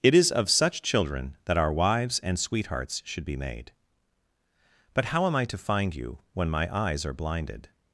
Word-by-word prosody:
It 130 - +9
is 175 -1 +9
of 115 -5 0
such 155 0 +5
children 70 - -1
that 90 - +1
our 75 -2 +3
wives 115 +10 +2
and 90 -1 -3
sweethearts 95 - -3
should - - -7
be 75 - -5
made. 65 -3 -9 1.2
"But - - +2
how 165 +4 +1
am 175 - +1
I 125 -2 +2
to 100 - -7
find 100 -2 -1
you - - -10
when 90 -3 -1
my 80 +4 -2
eyes 90 -9 -1
are 70 - -5
blinded?" 80 +2 -6
90 Hz, 190 wpm, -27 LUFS, 75-115 Hz, 1.2 s, It